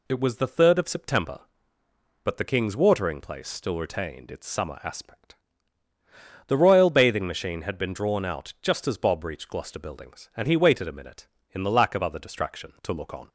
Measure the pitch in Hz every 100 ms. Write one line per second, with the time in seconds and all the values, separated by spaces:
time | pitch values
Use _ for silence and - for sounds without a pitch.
0 | _ 127 131 117 127 - 165 175 170 -
1 | - 123 80 - _ _ _ _ _ _
2 | _ _ - - - 127 110 104 196 -
3 | 92 73 - 69 - - - 85 80 -
4 | 90 65 62 - - - 87 71 82 -
5 | - _ _ - _ _ _ _ _ _
6 | _ - - - _ 135 180 190 185 143
7 | 123 104 92 90 92 85 90 92 92 92
8 | 104 104 95 73 - - - 175 - 107
9 | 104 85 82 76 - 90 - - 78 71
10 | 62 - - - 113 165 170 131 82 71
11 | 64 - _ _ _ 95 98 117 110 98
12 | 87 76 82 - 78 - - _ - 82
13 | 71 67 58